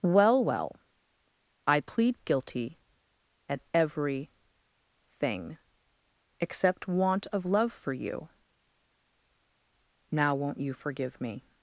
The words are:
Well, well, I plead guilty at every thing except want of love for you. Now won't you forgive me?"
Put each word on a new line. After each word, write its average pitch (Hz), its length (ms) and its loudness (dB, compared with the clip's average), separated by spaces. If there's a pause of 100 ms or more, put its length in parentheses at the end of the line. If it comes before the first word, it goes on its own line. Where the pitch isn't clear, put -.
Well, 202 420 6
well, 104 320 -2 (920)
I 147 120 4
plead 233 360 0 (100)
guilty 131 520 -2 (720)
at 143 140 -4 (120)
every 147 560 0 (920)
thing 113 380 -2 (800)
except - 480 -2
want 190 460 0
of 190 120 -2
love 208 280 0
for - 200 -6
you. 117 360 -6 (1800)
Now 147 240 2
won't 143 260 -4
you 139 120 -4
forgive 131 460 -8
me?" 117 240 -8 (200)